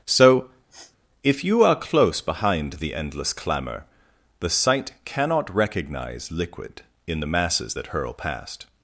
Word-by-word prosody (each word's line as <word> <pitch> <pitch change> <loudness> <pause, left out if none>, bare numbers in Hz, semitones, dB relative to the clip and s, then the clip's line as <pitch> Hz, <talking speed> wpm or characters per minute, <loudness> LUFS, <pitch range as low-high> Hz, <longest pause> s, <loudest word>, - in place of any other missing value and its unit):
So, 130 +1 +8 0.8
if 140 +1 +2
you 225 +4 +5
are - - +6
close - - +2
behind 85 -10 -2
the 75 -3 -6
endless 75 -2 -3
clamor, 65 -4 -5 0.6
the 85 - -3
sight 130 +9 +3
cannot 145 - -1
recognize 75 - -3
liquid 85 +1 -8 0.2
in 80 -2 -4
the 75 - -5
masses 85 +1 0
that - - -8
hurl - - -5
past. - - -8
85 Hz, 135 wpm, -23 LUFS, -, 0.8 s, So